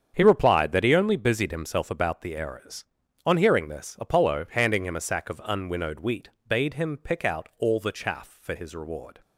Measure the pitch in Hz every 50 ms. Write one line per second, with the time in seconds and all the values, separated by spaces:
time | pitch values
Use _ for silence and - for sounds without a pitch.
0 | _ _ - - 180 214 196 - - 127 98 80 78 76 80 92 104 120 147 180
1 | 202 214 214 - 101 120 113 110 104 76 82 82 78 - - 90 82 - - 76
2 | 87 85 82 _ - 90 78 78 78 69 64 64 - - - - - _ _ _
3 | _ _ _ _ _ 165 180 165 185 226 165 101 78 76 76 71 - - - -
4 | - _ - 175 165 87 73 73 85 - - 120 120 113 107 98 92 90 82 82
5 | - - 98 85 - - 85 - - - 104 98 95 90 87 87 85 78 76 73
6 | 78 120 117 92 - - _ _ _ _ 110 120 139 151 147 143 165 160 147 139
7 | _ - 170 - - 110 82 80 - - _ _ 117 113 113 110 101 104 - -
8 | - 113 82 - - - - _ _ - 87 80 90 78 80 82 78 78 82 73
9 | 64 - - - _ _ _